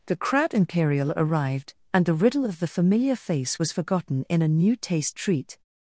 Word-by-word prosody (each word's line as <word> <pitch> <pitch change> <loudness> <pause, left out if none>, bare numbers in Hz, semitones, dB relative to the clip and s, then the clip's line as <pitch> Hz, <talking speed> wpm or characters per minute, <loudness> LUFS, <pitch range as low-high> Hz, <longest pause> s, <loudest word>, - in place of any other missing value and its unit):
The - - -1
crowd 290 +5 +1
imperial 160 - +1
arrived, 145 -4 -1 0.2
and 185 -2 +4
the 170 - +2
riddle 240 - +3
of 200 -9 -5
the 170 - -2
familiar 210 - +2
face 155 - -3
was 165 -2 0
forgotten 165 -7 -3
in 170 -1 +2
a 160 - +2
new 175 +10 +3
taste 170 - -3
treat. 175 -11 -3
170 Hz, 185 wpm, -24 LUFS, 155-195 Hz, 0.2 s, and